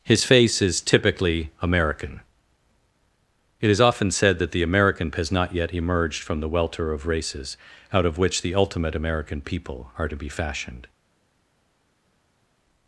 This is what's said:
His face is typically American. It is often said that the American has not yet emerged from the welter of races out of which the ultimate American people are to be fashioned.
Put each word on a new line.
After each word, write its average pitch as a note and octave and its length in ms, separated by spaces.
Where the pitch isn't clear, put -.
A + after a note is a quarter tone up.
His - 200
face A#2+ 400
is F#2 200
typically E2+ 680
American. E2+ 600
It A2 80
is G2+ 120
often A#2+ 300
said F#2 280
that F2 140
the F2 100
American F2+ 520
has E2+ 160
not F2+ 240
yet E2+ 180
emerged E2+ 500
from D#2+ 180
the D#2 80
welter E2 440
of D2 140
races D2+ 500
out F#2 120
of E2 140
which F#2 240
the F2 120
ultimate E2+ 400
American D#2 460
people C2+ 560
are D#2+ 120
to D2 80
be D2 120
fashioned. D2 580